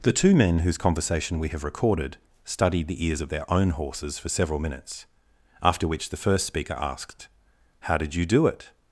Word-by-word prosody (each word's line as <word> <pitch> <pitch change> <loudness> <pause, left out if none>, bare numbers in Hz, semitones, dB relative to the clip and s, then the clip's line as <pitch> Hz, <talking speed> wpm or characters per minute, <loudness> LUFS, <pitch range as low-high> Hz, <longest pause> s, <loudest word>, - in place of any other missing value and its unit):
The - - +4
two 190 +1 +7
men 95 - +6
whose 85 0 0
conversation 85 -1 0
we 80 0 -3
have 80 -3 -8
recorded 75 - -1 0.3
studied 90 -3 0
the 85 -2 -4
ears 80 -3 -1
of - - -7
their - - -6
own 90 0 +4
horses 75 -2 -6
for - - -9
several 75 -1 0
minutes, 75 -4 -8 0.6
after 90 0 +3
which 80 -1 -4
the - - -9
first 95 -1 +3
speaker 100 - -4
asked: - - -8 0.5
"How 80 - 0
did 75 -2 -5
you 85 0 0
do 85 - +5
it?" - - -1
85 Hz, 195 wpm, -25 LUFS, 80-90 Hz, 0.6 s, two